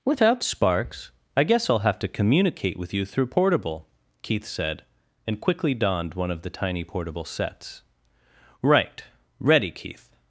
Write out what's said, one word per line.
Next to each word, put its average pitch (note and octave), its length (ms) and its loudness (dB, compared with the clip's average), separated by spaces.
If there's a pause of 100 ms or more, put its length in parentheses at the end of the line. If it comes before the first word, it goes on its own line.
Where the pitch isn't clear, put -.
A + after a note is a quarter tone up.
"Without B3 380 2
Sparks, - 680 -2 (240)
I C#3+ 80 4
guess A3 260 2
I'll A#2 100 4
have G2+ 200 2
to - 80 -2
communicate A#2 720 2
with F2 160 -6
you G2 120 -2
through C3 220 -2
portable," A#2+ 600 0 (340)
Keith G#2+ 240 -2
said, D#2 380 -4 (420)
and G#2+ 160 -4
quickly D#3 320 0
donned F#2+ 400 0
one F2+ 180 -2
of E2 100 -4
the F2+ 80 -8
tiny F2+ 340 -4
portable E2 420 -6
sets. - 580 -8 (760)
"Right. C#3 420 2 (360)
Ready, B2+ 320 2
Keith." - 400 -16 (200)